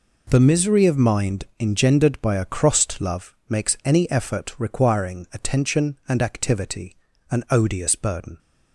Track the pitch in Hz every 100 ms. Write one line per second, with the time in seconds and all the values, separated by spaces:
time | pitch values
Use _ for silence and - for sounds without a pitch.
0 | _ _ - 127 131 170 196 208 190 143
1 | 117 104 98 95 - _ 110 101 131 143
2 | 147 131 110 98 92 - 151 - - -
3 | 95 90 - _ _ 107 - - 135 165
4 | 175 135 - 104 - - 113 - 127 107
5 | 92 90 92 - - 135 139 151 147 139
6 | - 123 117 - - 107 92 - 92 _
7 | _ _ _ 120 - 127 107 95 85 -
8 | 107 85 - 82 _ _ _